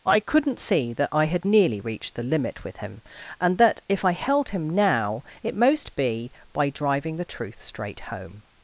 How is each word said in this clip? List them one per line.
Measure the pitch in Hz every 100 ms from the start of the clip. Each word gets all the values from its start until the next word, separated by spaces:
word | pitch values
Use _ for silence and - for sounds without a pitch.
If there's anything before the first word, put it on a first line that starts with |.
I | - 208
couldn't | - 302 294 233
see | - 165 120
that | 120 143
I | 151
had | 156 170
nearly | 196 214 175 104
reached | 113 107 - -
the |
limit | 120 156 120 -
with | 95 -
him, | 101 104 - - - -
and | 180 180
that | 233 - -
if | 196 185
I |
held | 175 - 285 269
him | 190 156
now | 180 202 123 104 113 - -
it | 208 196
most | 247 302 - -
be | 131 113 123 - -
by | 147 143
driving | 143 143 139 160 160
the | 175
truth | - 104 -
straight | - - 104 -
home. | - 95 90 104 _ _